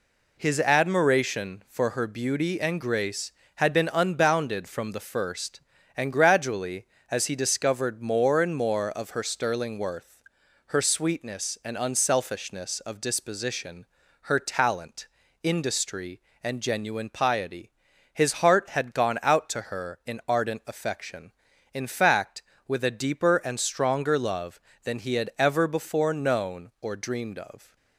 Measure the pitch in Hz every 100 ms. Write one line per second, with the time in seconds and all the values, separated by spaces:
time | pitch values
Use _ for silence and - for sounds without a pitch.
0 | _ _ _ _ 156 143 135 147 165 190
1 | 147 131 127 113 98 95 _ - 120 127
2 | 113 110 123 143 170 185 160 170 123 113
3 | 101 - - _ _ - 151 151 165 165
4 | 185 156 156 165 139 101 87 - 107 101
5 | - 120 92 90 - - _ _ _ -
6 | 135 131 165 190 131 104 92 92 _ _
7 | _ 123 - 135 131 - 139 127 127 113
8 | 117 113 127 151 175 151 113 107 101 -
9 | 110 120 - - 120 120 120 107 98 85
10 | _ _ _ _ _ _ _ 147 - -
11 | 160 165 117 95 - - 113 113 127 127
12 | - 131 - 104 - 95 90 - - 104
13 | 123 - - 101 123 - 90 85 90 _
14 | _ _ - 139 - - 123 95 80 -
15 | - _ _ _ 165 170 135 - - 98
16 | 90 92 _ _ 120 123 120 110 107 110
17 | 110 - 127 117 90 87 - _ _ _
18 | _ - 147 - 170 190 - 143 123 127
19 | 117 113 131 156 - 120 - 95 90 87
20 | - 117 - 120 113 110 - - 110 98
21 | - 85 85 _ _ _ _ 135 127 -
22 | 180 113 98 - _ _ - 131 123 113
23 | 135 147 170 175 131 123 - - 131 135
24 | 143 151 117 92 87 - _ _ - 120
25 | 107 120 113 - 139 147 165 156 - 156
26 | 156 156 139 120 95 90 85 _ 113 101
27 | 110 120 113 92 - - - _ _